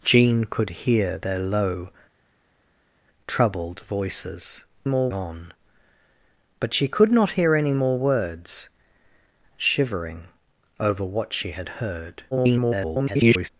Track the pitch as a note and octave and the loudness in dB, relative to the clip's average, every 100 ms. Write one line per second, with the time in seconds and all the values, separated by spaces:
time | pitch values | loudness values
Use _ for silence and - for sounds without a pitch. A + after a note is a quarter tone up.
0 | - B2 A#2+ A#2 A2+ - G#2+ F2+ - A2+ | 6 6 6 4 0 -2 -4 -2 2 2
1 | F#2+ E2+ F#2+ F#2+ F#2+ G#2 G2 F2+ F2+ - | 2 -2 -4 -2 0 0 0 -2 -8 -16
2 | _ _ _ _ _ _ _ _ _ _ | _ _ _ _ _ _ _ _ _ _
3 | _ _ - - A#2 F#2+ E2+ F2+ - G2+ | _ _ -8 2 2 2 -8 -8 -6 -4
4 | F#2+ - F2 F2+ - - _ _ C3+ C3 | -2 -6 -8 -10 -12 -14 _ _ -2 0
5 | B2+ G2 F2+ E2 E2+ - _ _ _ _ | 0 -2 -6 -8 -14 -20 _ _ _ _
6 | _ _ _ _ _ _ A#2 - C#3 - | _ _ _ _ _ _ -4 -2 -2 4
7 | G#3+ A#3 G#3 - E3+ D#3 D3 C#3 C3 B2+ | 4 6 2 2 2 4 2 2 2 2
8 | C#3 C3 F2 E2 F2 - - _ _ _ | 2 0 -2 -6 -12 -12 -14 _ _ _
9 | _ _ _ _ _ _ - - C3 G2 | _ _ _ _ _ _ -2 0 0 -2
10 | E2 E2 E2+ _ _ _ _ _ G#2+ G2 | -6 -10 -18 _ _ _ _ _ 0 0
11 | F#2+ G#2 - - F#2 E2 F2 - A2+ E2+ | -2 -4 -4 -6 -8 -8 -10 -6 -6 -6
12 | E2 - - C3 B2+ A#2+ A#2+ G#2+ F#2+ B2+ | -10 -16 -6 0 2 2 2 0 -2 -2
13 | C#3 G2+ A#2 G#2+ F2+ | -2 4 4 4 0